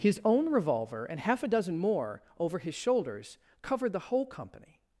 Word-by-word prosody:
His 205 -3 +4
own 250 +9 +5
revolver 120 - +1
and 165 +2 -8
half 245 - +1
a - - 0
dozen 210 -8 +1
more 170 - -1 0.2
over 170 +2 -1
his 165 -2 -7
shoulders 245 - -1 0.2
covered 255 -4 -1
the 195 - -5
whole 255 +2 +2
company. 270 - -16
205 Hz, 180 wpm, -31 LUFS, 165-250 Hz, 0.2 s, own